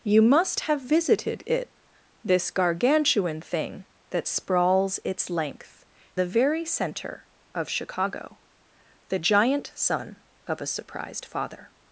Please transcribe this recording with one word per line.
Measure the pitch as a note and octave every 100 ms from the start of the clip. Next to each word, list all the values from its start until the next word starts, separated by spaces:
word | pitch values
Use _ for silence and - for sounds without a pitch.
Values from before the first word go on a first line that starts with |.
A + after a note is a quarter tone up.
You | G#3 G#3+
must | A3 C#4+ F#4 -
have | - D4
visited | B3+ D#4 D#4+ G#3+ F3+ -
it, | - D#3+ - _ _ _ _ _
this | G3 F#3 -
Gargantuan | - F3 E3+ B3 D#4 D4+ - F3 D#3
thing | - D#3+ C3+ G2 - _ _
that | F3 -
sprawls | - - F#3 F3+ F#3+ F#3+ F#3+
its | - F#3 -
length | E3+ D3+ - - - _ _ _ -
the | F3+
very | A3 C4+ D#4+
center | D#4+ - E3+ - - - _ _ _
of | F3 D#3
Chicago, | - - - F#3+ - - - _ _ _ _ _ _ _
the | F#3
giant | E3 G#3 A#3+ C#4+ - -
son | - D3+ B2 - _ _ -
of | D#3
a | C#3
surprised | - - - - -
father. | - C#3+ C3 - - _ _